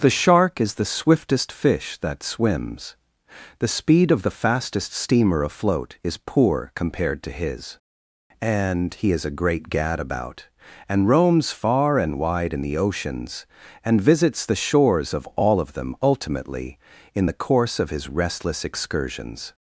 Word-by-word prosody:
The 140 - +7
shark 175 +4 +5
is 110 -3 0
the 105 -3 -2
swiftest 155 -5 +2
fish - - 0
that - - -6
swims. 100 - -3 0.6
The - - 0
speed 170 +3 +4
of 165 - +3
the - - 0
fastest 115 -4 -2
steamer 100 - +2
afloat 75 - -3
is - - -4
poor - - +1
compared 85 -2 -3
to - - -8
his. - - -7 0.6
And 95 -5 -1
he 105 -4 0
is 80 -3 -2
a 75 -1 -6
great 85 -1 -2
gad 80 +1 -2
about, - - -8 0.4
and 100 0 +2
roams 165 +5 +5
far 135 +5 +2
and 75 -3 -1
wide 85 +1 -2
in 70 - -3
the 70 +2 -4
oceans, 75 -11 -4 0.4
and 115 -1 +3
visits 160 - +3
the - - 0
shores 135 - +3
of - - -5
all 105 -1 +3
of 80 - -4
them, 65 -1 -8
ultimately, 70 - -2 0.3
in 95 -3 +1
the 85 - -2
course 120 -3 +1
of - - 0
his 75 -3 -6
restless 85 +5 -3
excursions. 65 - -6
100 Hz, 155 wpm, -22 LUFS, 75-130 Hz, 0.6 s, The